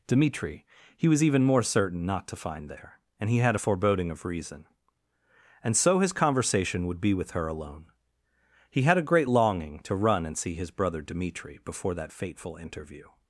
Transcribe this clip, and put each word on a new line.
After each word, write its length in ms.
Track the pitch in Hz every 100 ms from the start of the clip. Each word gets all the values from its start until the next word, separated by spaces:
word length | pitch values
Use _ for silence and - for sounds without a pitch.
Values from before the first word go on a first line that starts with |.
| -
Dmitri 580 | 127 151 - 78 73 _ - - _
he 60 | 165
was 160 | 151
even 200 | 156 135
more 200 | 131 131
certain 420 | 107 113 98 87
not 220 | 87 95 -
to 80 |
find 340 | 90 87 78 73
there, 300 | - - - _ _
and 80 | 107
he 100 | 120
had 180 | 123
a 40 | 104
foreboding 540 | - 92 101 98 87
of 140 | 78
reason. 400 | 90 85 78 73 - _ _ _ _ _ _ _ _ _
And 140 | 120 107
so 220 | 175 185
his 120 | 190
conversation 760 | - 156 131 113 101 90 90 90
would 120 | 87
be 140 | 101
with 180 | 95 85
her 160 | 90 80
alone. 380 | 78 73 76 82 _ _ _ _ _ _ _ _
He 120 | 139
had 160 | 135 180
a 40 |
great 280 | 151 170 127
longing 500 | 123 110 90 76 73
to 140 | -
run 320 | 98 110 98 82
and 100 | 80
see 180 | -
his 180 | 82 87
brother 280 | - 92 82
Dmitri 580 | 73 82 90 - 73 73
before 300 | - - 98
that 180 | 85 78
fateful 460 | - 95 - - 82
interview. 520 | 82 - 73 76 - _